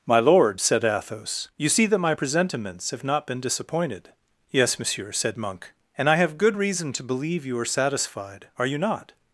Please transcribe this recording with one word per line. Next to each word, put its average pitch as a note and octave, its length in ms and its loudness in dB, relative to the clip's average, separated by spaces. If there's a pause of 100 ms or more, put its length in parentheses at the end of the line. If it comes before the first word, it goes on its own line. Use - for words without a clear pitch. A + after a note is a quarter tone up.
"My A#2 140 6
lord," B2 420 6
said A#2 240 2
Athos, G#2 720 -4
"you D3 120 0
see A3+ 160 4
that G3+ 120 2
my E3+ 160 0
presentiments C#3 800 -2
have A#2+ 120 -10
not C#3+ 240 -2
been B2+ 140 -6
disappointed." B2+ 720 -4 (380)
"Yes, B2+ 280 4
monsieur," G#2 320 -6
said G#2+ 260 -4
Monk, G2+ 360 -10 (240)
"and C3+ 120 2
I D#3 80 6
have D#3+ 200 0
good G#3 200 2
reason F3+ 380 -2
to - 100 -8
believe C#3 420 -4
you B2 140 -4
are A#2 60 -2
satisfied; A2+ 840 -4 (120)
are B2 80 0
you C#3 100 -4
not?" F3+ 360 -4 (200)